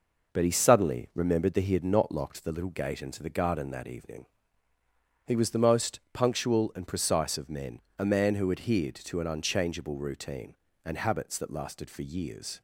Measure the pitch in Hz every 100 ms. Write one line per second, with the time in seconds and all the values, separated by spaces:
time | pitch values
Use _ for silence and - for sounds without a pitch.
0 | _ _ _ 92 87 - - 117 85 62
1 | - - 87 85 92 95 95 90 90 104
2 | - 76 67 - 82 80 90 80 69 73
3 | 67 - 78 82 87 80 69 65 60 62
4 | - 58 62 _ _ _ _ _ _ _
5 | _ _ - 117 113 113 117 117 - -
6 | _ - 123 120 127 113 110 - 90 92
7 | - 85 76 - 69 73 67 58 _ -
8 | 101 101 104 101 95 90 - 110 69 -
9 | - 87 82 78 - 104 85 82 73 71
10 | 71 71 - 67 53 - _ _ 82 78
11 | 113 80 - - - 76 69 - 78 -
12 | 71 87 73 52 - -